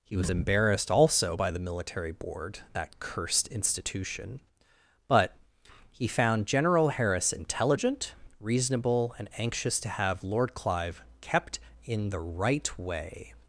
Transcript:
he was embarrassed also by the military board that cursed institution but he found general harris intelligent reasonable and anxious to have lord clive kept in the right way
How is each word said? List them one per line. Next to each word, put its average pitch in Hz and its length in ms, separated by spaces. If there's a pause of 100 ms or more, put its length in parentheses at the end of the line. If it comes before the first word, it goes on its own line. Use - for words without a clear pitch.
he 104 120
was 92 140
embarrassed 101 640
also 92 460
by 92 180
the 85 80
military 87 520
board 80 480 (140)
that - 260
cursed - 480
institution 104 920 (680)
but 104 280 (560)
he - 160
found 113 400
general 160 420
harris 98 420
intelligent 147 840 (260)
reasonable 120 760
and 101 200
anxious 117 420
to 113 100
have 95 340
lord 110 300
clive 87 500 (180)
kept - 380 (260)
in 107 240
the 95 100
right 92 580
way - 580 (140)